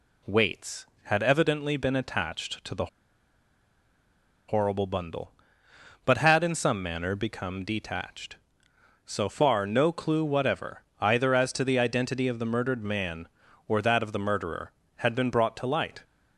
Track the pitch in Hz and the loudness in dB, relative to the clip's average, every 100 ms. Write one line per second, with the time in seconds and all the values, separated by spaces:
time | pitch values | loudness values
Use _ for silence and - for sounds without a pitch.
0 | _ _ - 104 101 - - - - _ | _ _ 0 2 2 0 -12 -14 -16 _
1 | - 104 110 143 156 151 143 147 131 131 | -2 2 4 4 4 0 -2 -2 0 -2
2 | - - 82 - - - - - 90 _ | -2 -4 -4 -6 -10 -12 -10 -6 -6 _
3 | _ _ _ _ _ _ _ _ _ _ | _ _ _ _ _ _ _ _ _ _
4 | _ _ _ _ - 107 101 98 98 92 | _ _ _ _ -2 0 2 0 -2 -2
5 | 85 - - _ _ _ _ - - - | -6 -10 -12 _ _ _ _ -20 -20 -4
6 | - 120 156 160 170 160 156 104 87 82 | 2 4 6 6 2 0 0 0 -4 -4
7 | 90 101 110 - 92 95 92 110 - 92 | -2 -2 -4 -6 -6 -6 -4 -6 -4 -8
8 | - - - - _ _ _ _ _ _ | -8 -12 -16 -16 _ _ _ _ _ _
9 | - - 101 - 147 107 98 113 160 165 | -10 -2 -2 4 4 4 2 2 2 0
10 | - 156 156 139 131 92 - - _ _ | -2 0 0 0 0 -2 -6 -14 _ _
11 | 104 120 131 127 127 - 131 127 120 123 | 2 4 4 2 2 0 0 2 2 0
12 | 123 131 127 117 117 117 123 123 104 104 | -2 -2 -2 -2 -2 0 0 -2 -2 -2
13 | 90 82 82 _ _ - - 107 110 117 | -4 -6 -12 _ _ -20 -2 2 4 2
14 | 107 104 101 101 85 82 82 _ _ - | 0 -4 0 0 -2 -8 -10 _ _ -2
15 | 120 117 127 117 113 - 127 156 95 - | 0 2 2 2 2 0 -4 -2 -4 -10
16 | - _ _ | -20 _ _